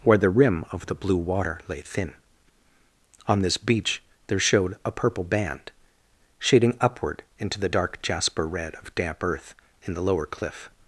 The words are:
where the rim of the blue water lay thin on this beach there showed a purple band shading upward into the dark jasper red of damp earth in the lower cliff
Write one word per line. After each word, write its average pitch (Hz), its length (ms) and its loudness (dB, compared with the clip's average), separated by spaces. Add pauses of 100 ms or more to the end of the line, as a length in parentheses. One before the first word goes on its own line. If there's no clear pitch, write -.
where 110 140 8
the 95 120 4
rim 95 420 4
of - 160 -10
the - 80 -6
blue 95 220 0
water 87 500 -2
lay 73 140 -8
thin 85 320 -6 (1120)
on 104 140 4
this 90 160 0
beach 110 440 -2 (260)
there 98 120 0
showed 95 440 2
a - 80 -2
purple - 320 -2
band 87 480 -4 (680)
shading 120 420 4
upward 80 420 -2 (140)
into 101 220 -8
the 95 100 -2
dark 90 340 -2
jasper 85 460 -4
red 82 300 -6
of - 180 -18
damp 85 280 -4
earth 85 320 -4 (280)
in 87 120 -8
the 87 60 -6
lower 90 240 0
cliff - 460 -10 (160)